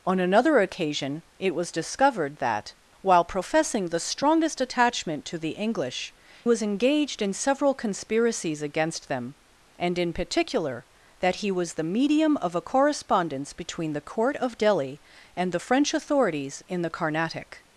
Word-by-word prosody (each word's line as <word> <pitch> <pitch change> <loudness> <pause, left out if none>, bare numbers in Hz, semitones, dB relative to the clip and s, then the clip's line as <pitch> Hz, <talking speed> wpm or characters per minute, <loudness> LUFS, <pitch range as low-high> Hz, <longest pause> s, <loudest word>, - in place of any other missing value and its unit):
On 185 +1 +1
another 225 - +6
occasion 150 -5 -2 0.2
it 190 0 0
was 175 0 -3
discovered 165 - +1
that, 105 -8 -2 0.3
while 180 -3 +7
professing 210 - 0
the 170 0 -1
strongest 305 - +2
attachment 240 - +1
to 175 - -6
the 160 -2 -5
English, 215 +6 -4 0.3
was 235 -1 +4
engaged 250 +5 +1
in 195 -1 -1
several 275 +6 +2
conspiracies 220 - -1
against 155 +2 -3
them, 130 -1 -5 0.4
and 175 0 -1
in 175 -1 0
particular 325 - -2 0.4
that 185 -1 +2
he 200 +1 -2
was 180 -2 -2
the 160 +1 -3
medium 300 +6 +4
of 175 -6 -4
a 170 - 0
correspondence 185 - +1
between 170 -3 -6
the 145 0 -5
court 245 - -1
of 245 -1 -4
Delhi 150 - +1 0.3
and 180 +1 -1
the 175 -1 -2
French 265 - +2
authorities 230 - 0
in 180 -2 -4
the 165 - -2
Carnatic. 160 -1 -4
185 Hz, 150 wpm, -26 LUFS, 165-255 Hz, 0.4 s, while